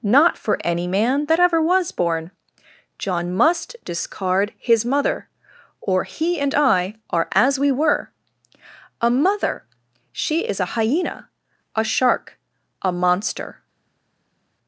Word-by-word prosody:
Not 275 +11 +5
for 210 - -1
any 170 +1 -1
man 235 +10 +1
that 325 +3 +2
ever 350 -2 +4
was 360 +2 +2
born! 165 -1 -2 0.7
John 175 -2 -2
must 335 - +1
discard 185 +3 -1
his 230 -2 +2
mother, 275 +4 -1 0.5
or 185 -1 0
he 340 +1 -2
and 280 0 0
I 210 -9 +2 0.2
are 165 -1 +1
as 270 +1 +3
we 280 0 +3
were! 295 +3 +1 0.9
A 235 0 +2
mother! 365 - +1 0.5
She 310 - -1
is 205 - -3
a 180 -2 -2
hyena, 240 +10 -1 0.5
a 220 - +2
shark, 235 +3 0 0.4
a 185 -2 0
monster! 180 +3 -1
235 Hz, 125 wpm, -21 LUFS, 185-300 Hz, 0.9 s, Not